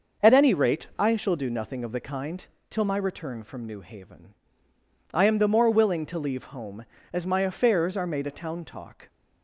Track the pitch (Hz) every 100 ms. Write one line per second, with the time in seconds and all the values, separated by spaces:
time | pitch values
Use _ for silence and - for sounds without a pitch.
0 | _ _ 214 262 294 160 127 151 - -
1 | 208 226 - 165 131 117 107 127 120 117
2 | - 143 143 180 - _ _ 220 202 196
3 | 190 185 143 120 107 127 113 104 92 107
4 | 95 92 95 _ _ _ _ _ _ _
5 | _ 160 208 214 208 214 233 214 214 170
6 | 151 175 143 127 - 143 107 101 120 _
7 | _ 175 175 190 190 - 240 190 170 185
8 | 180 147 139 - 170 170 165 110 85 -
9 | - _ _ _